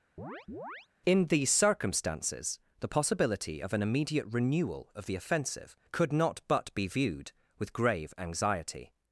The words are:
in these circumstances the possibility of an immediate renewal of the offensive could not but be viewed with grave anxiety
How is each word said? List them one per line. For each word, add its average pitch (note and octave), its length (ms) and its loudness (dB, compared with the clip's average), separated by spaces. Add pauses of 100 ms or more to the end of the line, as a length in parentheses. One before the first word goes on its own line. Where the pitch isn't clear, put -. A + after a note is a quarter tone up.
(1080)
in F#3 200 6
these D3 240 2
circumstances - 1080 0 (220)
the A#2 80 -4
possibility A#2 720 0
of F#2+ 140 -2
an G#2 80 2
immediate C#3 420 0
renewal A#2+ 720 0
of G#2 100 -10
the F#2 120 -2
offensive - 600 -4 (140)
could D3+ 220 2
not D#3+ 360 2
but - 240 0
be G2+ 140 0
viewed F#2 460 -2 (260)
with - 160 -4
grave G#2 440 0
anxiety E2+ 760 -2 (180)